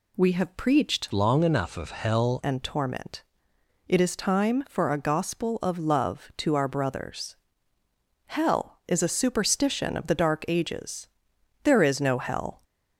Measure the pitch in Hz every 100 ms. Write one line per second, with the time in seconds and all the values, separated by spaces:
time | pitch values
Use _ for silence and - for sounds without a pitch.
0 | _ - 185 180 180 - 247 294 - -
1 | - 101 104 139 170 143 85 - - -
2 | 110 113 120 127 160 131 - 151 131 -
3 | - - _ _ _ _ _ _ - 180
4 | 180 - - 190 208 247 285 - 151 147
5 | 147 151 185 - 226 233 185 175 156 143
6 | 101 - - - 170 147 135 139 135 -
7 | - - - - _ _ _ _ _ _
8 | _ _ _ - 311 104 - _ - 175
9 | 170 - 254 240 196 - 277 - - -
10 | 165 165 165 156 - 170 160 - - -
11 | - _ _ _ _ _ 302 247 147 135
12 | 139 123 - - - - _ _ _